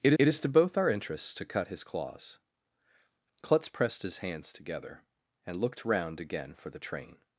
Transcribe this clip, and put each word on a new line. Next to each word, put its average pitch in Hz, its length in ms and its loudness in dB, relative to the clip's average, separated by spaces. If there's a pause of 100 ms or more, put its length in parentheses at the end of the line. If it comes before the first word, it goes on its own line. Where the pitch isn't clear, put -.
It 143 140 8
it 156 100 8
is 151 140 4
to 147 80 0
both 165 280 6
our 190 120 4
interests 98 440 -2
to - 120 -8
cut - 220 -2
his 90 160 -8
claws." - 560 -8 (1000)
Klutz 156 260 2
pressed - 360 -2
his 92 160 -6
hands 82 340 -8
together, 76 500 -10 (420)
and 90 120 -6
looked 120 260 -4
round 85 380 -2
again 73 340 -8
for - 140 -12
the - 100 -14
train. - 380 -10 (220)